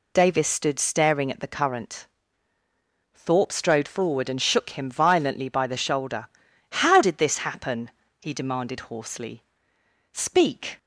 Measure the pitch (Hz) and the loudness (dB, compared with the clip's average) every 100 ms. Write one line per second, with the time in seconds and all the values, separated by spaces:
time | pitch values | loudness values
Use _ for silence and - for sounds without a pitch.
0 | _ - 180 165 151 - 151 139 - - | _ 4 4 4 -2 -2 -2 -2 -2 2
1 | 156 147 135 - - - 143 123 - - | 2 2 -2 -4 -10 -2 -2 -2 -10 -16
2 | - _ _ _ _ _ _ _ _ _ | -20 _ _ _ _ _ _ _ _ _
3 | _ _ - 170 - - 180 147 139 - | _ _ 0 2 2 -2 2 2 2 -2
4 | 185 135 131 131 - 160 - - 135 127 | -2 -2 -4 -2 0 0 -2 -10 -8 2
5 | 160 180 143 - 131 135 127 123 - 139 | 4 4 0 -4 -4 -2 -2 -4 -2 -2
6 | 131 117 - _ _ _ _ - 302 381 | -4 -8 -10 _ _ _ _ -2 6 6
7 | 196 - 147 - 156 - - 117 117 _ | 6 2 0 0 -4 -6 -6 -6 -8 _
8 | _ _ 160 139 131 127 123 127 - 113 | _ _ -10 -6 -4 -4 -6 -8 -10 -12
9 | 110 - 113 113 _ _ _ _ _ _ | -10 -10 -10 -12 _ _ _ _ _ _
10 | _ - - 370 269 - - - | _ -6 0 2 2 0 -12 -14